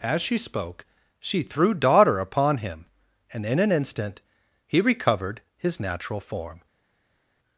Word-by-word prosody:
As 160 +4 -1
she 235 +7 +1
spoke, 90 - -6 0.3
she - - -2
threw 180 +9 +2
daughter 160 - +6
upon 140 +10 +1
him, 85 -8 -10 0.4
and 110 -3 -7
in 125 +10 0
an 200 -1 +3
instant 115 - -2 0.5
he - - +3
recovered 115 - 0 0.2
his 175 -1 -2
natural 100 +1 -6
form. 85 -2 -10
120 Hz, 135 wpm, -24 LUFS, -, 0.5 s, daughter